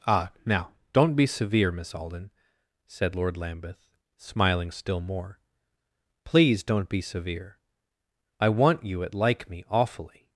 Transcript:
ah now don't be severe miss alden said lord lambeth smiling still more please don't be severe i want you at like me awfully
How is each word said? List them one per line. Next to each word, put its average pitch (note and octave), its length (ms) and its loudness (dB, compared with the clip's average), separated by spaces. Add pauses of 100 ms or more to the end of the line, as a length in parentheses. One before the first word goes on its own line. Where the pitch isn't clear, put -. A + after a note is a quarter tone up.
ah F#2 260 2 (140)
now G2 260 0 (200)
don't D3+ 240 4
be C#3+ 100 4
severe G#2 460 0
miss E2+ 240 -10
alden E2+ 360 -12 (540)
said F#2 300 -4
lord F2+ 240 -2
lambeth E2+ 580 -12 (220)
smiling F2+ 540 0
still F2+ 300 -4
more F#2 380 -8 (880)
please C#3 380 4
don't G#2 260 0
be F#2+ 120 -2
severe F2 580 -8 (800)
i G#2+ 100 4
want C3 340 2
you F#2 200 -6
at F2 100 -8
like A2+ 360 -2
me F2 200 -12
awfully A2 560 -2 (100)